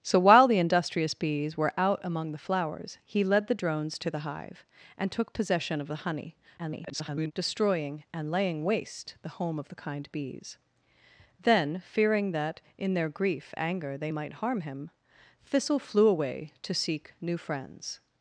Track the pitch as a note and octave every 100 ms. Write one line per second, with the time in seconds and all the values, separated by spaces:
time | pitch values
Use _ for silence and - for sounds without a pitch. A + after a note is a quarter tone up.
0 | - F#3 F#3 A3+ C4 G#3 E3+ F3 - E3+
1 | D#3 - D#3 D3 D3+ D#3 D3+ - F#3+ G3+
2 | F3+ E3 D#3+ D3+ - F#3+ D#3+ - - -
3 | _ G#3 F#3+ G3+ G#3 A3+ F3 D#3 D3+ -
4 | E3+ D3+ D3+ D3+ - - _ _ - -
5 | G3 - A3+ - G3+ F3 - D#3 C#3+ D#3
6 | F3+ D3+ - _ - - E3 - E3+ -
7 | D#3 D3 D#3 - F3 - G#3 F3 C#3+ D3+
8 | - E3 D3+ F3 F#3+ D#3 D#3+ G#3+ - -
9 | - - D#3 - F3 D#3 C#3 - D#3 C#3+
10 | C#3+ D3+ C#3 - - - _ _ _ _
11 | - - - _ A#3 G#3+ C#3+ F3+ - -
12 | G#3+ G#3+ G3+ D#3+ D3+ - _ - G3 F#3
13 | D#3+ - G3 D3 - - D#3+ F#3 C#3+ C#3
14 | D3+ D3+ D3 D3+ A3+ B3 D3+ C3+ D#3 _
15 | _ _ - _ _ C#4 - C#4+ - G#3
16 | G#3+ E3+ C3+ C3 D3+ _ - F3 - D#3
17 | - _ E3+ E3+ - C#3+ C3 - - -
18 | _ _